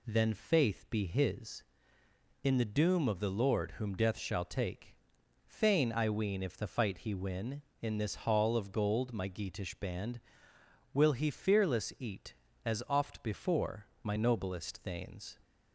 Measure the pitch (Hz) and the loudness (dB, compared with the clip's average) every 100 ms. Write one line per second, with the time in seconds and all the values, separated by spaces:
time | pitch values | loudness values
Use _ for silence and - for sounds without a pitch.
0 | 113 110 113 104 - 165 123 - - 110 | 0 2 2 0 2 4 4 0 -4 -2
1 | 92 113 127 92 113 - _ _ _ _ | 0 0 0 0 -10 -16 _ _ _ _
2 | _ _ _ _ 139 131 113 107 170 185 | _ _ _ _ 2 2 2 2 4 4
3 | 135 90 101 98 135 107 82 - 107 92 | 0 0 -2 2 2 2 0 -4 -6 2
4 | 113 - - 95 87 - 104 - - - | 0 0 -4 -4 -2 -2 -4 -6 -16 -20
5 | _ _ _ _ _ - 220 190 120 113 | _ _ _ _ _ 0 2 4 2 2
6 | 110 107 107 95 92 - 107 - 107 90 | 0 2 0 -2 -4 -4 -4 0 0 0
7 | 110 95 95 92 113 143 _ _ 113 107 | -4 -2 -2 -2 -4 -8 _ _ -4 -2
8 | 104 - - 107 110 117 98 101 104 113 | -2 -2 0 2 4 0 -2 0 2 2
9 | 127 117 95 92 98 - 95 - 95 87 | -2 -4 -6 -4 -6 -4 -8 -6 -4 -4
10 | 107 120 - - - - - _ _ 131 | -4 -8 -14 -20 -20 -20 -20 _ _ 2
11 | 151 123 151 - - 208 190 117 - - | 2 4 -2 -2 2 4 4 0 -2 -8
12 | 123 95 - - _ _ 113 107 - 139 | -8 -8 -14 -20 _ _ -4 -4 0 -2
13 | 143 - 113 101 - 160 90 95 - _ | -2 -6 -6 -4 0 0 0 -4 -14 _
14 | 104 107 120 113 95 90 - - - 87 | -4 0 2 2 -2 -4 -8 -10 -8 -6
15 | - - - - _ _ _ | -8 -12 -16 -18 _ _ _